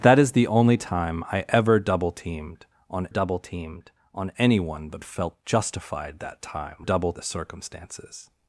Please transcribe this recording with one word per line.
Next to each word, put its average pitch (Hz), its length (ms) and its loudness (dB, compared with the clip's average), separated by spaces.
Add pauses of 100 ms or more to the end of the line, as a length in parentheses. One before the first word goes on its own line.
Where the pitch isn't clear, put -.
That 127 160 8
is 139 140 4
the 120 160 4
only 117 300 6
time 104 540 -4
I 98 180 -2
ever 110 300 4
double 90 320 0
teamed 80 540 -10 (240)
on 92 180 -6
double 92 300 -2
teamed 82 520 -12 (220)
on 95 240 -8
anyone 85 520 2
but - 160 -14
felt - 400 -6
justified 80 760 -4
that - 220 -14
time - 440 -12
double 87 340 0
the - 80 -12
circumstances. - 1080 -12 (160)